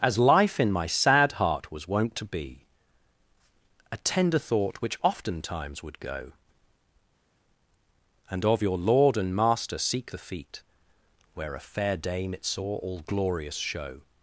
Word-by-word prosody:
As 125 -4 +3
life 195 +12 +6
in 105 - +4
my 90 -3 -1
sad 145 - +6
heart - - -1
was 75 +1 -11
wont 110 +4 0
to 110 - -5
be 70 -9 -9 1.3
A - - -6
tender 175 -4 +2
thought 105 -7 -1
which - - -4
oftentimes 80 -4 -3
would - - -13
go. 65 - -9 2.0
And 95 +2 -4
of 110 0 +3
your 95 -3 0
Lord 120 +6 +5
and 95 -2 -2
Master 115 +2 +1
seek 125 0 -2
the - - -10
feet, - - -12 0.7
Where 75 -3 -8
a 65 - -10
fair 100 -2 -3
dame 95 +1 -5
it - - -16
saw 100 +1 -3
all 90 -3 -8
glorious 90 -7 -3
show. 65 +2 -5
100 Hz, 150 wpm, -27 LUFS, 85-115 Hz, 2.0 s, life